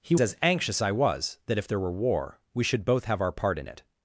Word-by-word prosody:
He 170 - +3
as - - +2
anxious 165 - +3
I - - +2
was - - +1
that 115 -3 0
if 100 - -6
there 105 - -1
were 90 -2 -2
war 115 +8 -2
we 120 -1 0
should 115 -6 0
both 125 0 +3
have 105 -2 -1
our 90 -2 0
part 95 -5 -1
in 65 -4 -9
it. - - -15
105 Hz, 265 wpm, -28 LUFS, 95-125 Hz, -, He